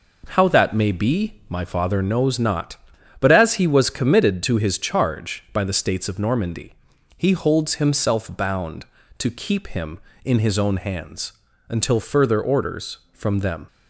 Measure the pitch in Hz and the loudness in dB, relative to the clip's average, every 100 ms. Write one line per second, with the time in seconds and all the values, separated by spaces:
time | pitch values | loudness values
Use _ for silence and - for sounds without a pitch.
0 | _ _ - - 185 143 101 110 107 90 | _ _ -4 2 4 4 4 2 0 0
1 | 104 175 214 - - 87 - 90 90 98 | 0 0 -4 -8 -10 -8 -4 -2 0 0
2 | 95 117 135 123 110 85 - - - - | 0 0 0 0 -2 -2 -6 -16 -20 -20
3 | _ - 135 170 226 - 175 139 123 - | _ 0 6 6 6 2 4 4 2 0
4 | 127 202 120 92 90 117 104 - - 196 | 2 4 4 0 0 0 0 -2 -2 0
5 | 95 78 - - _ 107 95 - - 92 | -2 -4 -12 -14 _ -4 -2 -2 -2 -4
6 | - 95 104 123 87 82 - _ _ _ | -4 -4 -2 -2 -2 -6 -14 _ _ _
7 | _ _ 185 185 151 160 151 - 147 143 | _ _ 0 2 2 2 0 0 0 0
8 | - 113 - 90 98 95 82 - - _ | -2 -2 -4 -6 -4 -2 -6 -10 -16 _
9 | _ - 120 - - 190 - 92 80 82 | _ -6 -6 -6 -4 -4 -2 -6 -6 -10
10 | - _ - 120 110 98 101 95 101 90 | -18 _ 0 2 2 2 0 0 -4 -8
11 | - 78 - _ _ _ _ 113 - 117 | -10 -14 -14 _ _ _ _ -4 0 0
12 | - 143 131 107 - 139 - - - - | 2 2 2 2 2 -2 -2 -8 -12 -16
13 | _ _ 110 101 95 82 - _ | _ _ -2 0 -2 -4 -12 _